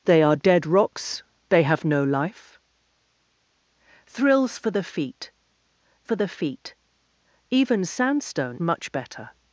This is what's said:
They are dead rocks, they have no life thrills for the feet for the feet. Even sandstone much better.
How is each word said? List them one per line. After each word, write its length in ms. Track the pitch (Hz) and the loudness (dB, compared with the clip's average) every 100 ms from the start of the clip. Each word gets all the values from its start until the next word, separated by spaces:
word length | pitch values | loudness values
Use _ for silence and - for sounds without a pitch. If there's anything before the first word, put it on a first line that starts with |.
They 180 | - 165 | 4 4
are 120 | 151 | 4
dead 300 | 151 190 180 | 4 4 2
rocks, 560 | 165 185 220 - - - _ _ _ | 4 0 0 -6 -14 -14 _ _ _
they 120 | 175 | 2
have 240 | 147 156 | 4 2
no 180 | 160 147 | 2 0
life 540 | 139 139 160 - - _ _ _ _ _ _ _ _ _ _ _ _ _ _ _ _ | 0 0 -2 -8 -20 _ _ _ _ _ _ _ _ _ _ _ _ _ _ _ _
thrills 500 | - 277 269 254 - | 0 2 4 2 -4
for 140 | 226 | -4
the 120 | 202 | -4
feet 480 | 180 - 135 - - _ _ _ _ _ _ _ | -4 -6 -6 -8 -20 _ _ _ _ _ _ _
for 140 | - 208 | -8 -4
the 120 | 202 | -4
feet. 460 | - 160 131 - _ _ _ _ _ _ _ _ | -4 -8 -8 -18 _ _ _ _ _ _ _ _
Even 340 | 262 262 220 | 0 0 0
sandstone 720 | 180 - 254 285 - - 127 123 | -2 -4 -2 -2 -4 -6 -6 -4
much 320 | 170 165 - | -4 -4 -6
better. 420 | 139 123 - 107 _ _ | -10 -10 -16 -18 _ _